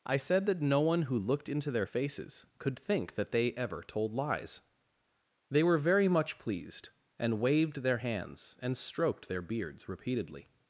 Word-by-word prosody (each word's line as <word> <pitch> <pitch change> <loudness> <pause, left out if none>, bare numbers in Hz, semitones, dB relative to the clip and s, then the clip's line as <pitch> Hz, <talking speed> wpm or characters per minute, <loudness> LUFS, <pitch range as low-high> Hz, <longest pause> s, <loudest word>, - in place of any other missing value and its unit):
I 135 +2 +2
said 180 +8 +2
that 190 -5 +2
no 140 -1 +4
one 165 +2 +4
who 130 -4 0
looked 135 +8 -1
into 145 0 -2
their 115 -6 +1
faces 135 +8 -4
could 135 -3 -3
think 205 -2 -2
that 105 - -3
they 120 +1 +2
ever 125 -2 -5
told 110 +1 -3
lies. 140 +2 -2 0.9
They 150 +3 +5
were 170 0 +6
very 185 +6 +5
much 160 -4 +2
pleased, 100 -6 -6 0.3
and 115 -2 0
waved 150 +2 +3
their 130 -1 +3
hands 115 -5 -5
and 125 0 -2
stroked - - -1
their 90 -1 -3
beards 110 +4 -6
repeatedly. - - -5
135 Hz, 175 wpm, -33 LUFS, 115-155 Hz, 0.9 s, were